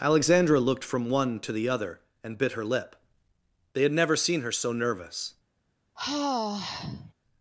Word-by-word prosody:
Alexandra 155 +1 +6
looked 130 +1 0
from 125 -2 -3
one 130 -5 +1
to - - -7
the 110 +3 -2
other 125 0 -3 0.2
and 110 -1 -11
bit 130 -2 +1
her 115 - -5
lip. - - -3 0.8
They 135 - 0
had 145 +1 +4
never 160 0 +4
seen 160 +2 +3
her 120 -4 -5
so 120 - 0
nervous. 115 -7 -4
130 Hz, 145 wpm, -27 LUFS, 115-150 Hz, 0.8 s, Alexandra